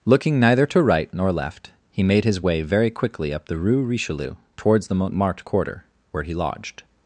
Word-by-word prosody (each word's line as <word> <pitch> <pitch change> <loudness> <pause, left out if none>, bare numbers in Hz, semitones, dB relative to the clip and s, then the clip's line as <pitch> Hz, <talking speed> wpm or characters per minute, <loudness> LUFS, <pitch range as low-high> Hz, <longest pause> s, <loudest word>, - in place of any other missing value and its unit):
Looking 135 +4 +4
neither 125 +4 +6
to 145 +5 +3
right 80 - +2
nor 95 +2 0
left, 85 - -7 0.2
he - - -3
made 100 +2 +4
his 105 -5 0
way 85 -4 0
very 105 +9 +2
quickly 105 - -4
up 75 - -9
the 85 - -4
Rue 115 +11 +1
Richelieu 110 - -4 0.2
towards 110 -2 +2
the 95 - -3
Montmartre 95 0 -1
quarter, - - -3 0.3
where - - -5
he 85 - -8
lodged. 85 0 -6
100 Hz, 195 wpm, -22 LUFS, 85-115 Hz, 0.3 s, neither